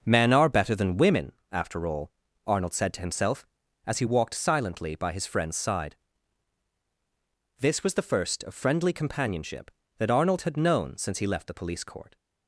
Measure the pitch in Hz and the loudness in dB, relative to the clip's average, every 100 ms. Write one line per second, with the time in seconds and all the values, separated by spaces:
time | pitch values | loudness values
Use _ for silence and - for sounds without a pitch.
0 | - 117 117 135 156 110 95 104 98 90 | 4 6 6 6 6 4 2 2 2 4
1 | 180 139 67 _ _ 90 - 85 82 76 | 4 4 -2 _ _ -6 -4 -4 -4 -4
2 | 76 _ _ _ - 101 90 - 98 - | -6 _ _ _ 0 0 0 -2 -4 -2
3 | 87 - 98 139 - _ _ _ - 113 | -6 -2 0 -2 -8 _ _ _ -6 -2
4 | 120 120 113 - - 156 104 82 82 78 | 2 2 2 -2 0 0 -2 -6 -8 -4
5 | 90 90 - 101 80 - - 95 76 _ | -4 -4 -4 -2 -2 -4 -4 -4 -6 _
6 | _ _ _ _ _ _ _ _ _ _ | _ _ _ _ _ _ _ _ _ _
7 | _ _ _ _ _ _ 139 151 196 - | _ _ _ _ _ _ 0 0 -2 -2
8 | - 107 87 - - - 131 160 175 170 | 0 -2 0 -6 -8 -4 0 2 0 -2
9 | 147 - 123 85 71 62 - _ _ _ | -4 -2 -2 -4 -6 -12 -14 _ _ _
10 | 110 123 175 185 175 147 165 147 69 67 | 2 2 2 0 -2 0 2 2 -2 -6
11 | - 95 101 92 - - 87 85 - - | -6 -2 -2 -2 -6 -8 -8 -8 -10 -14
12 | - _ _ _ | -18 _ _ _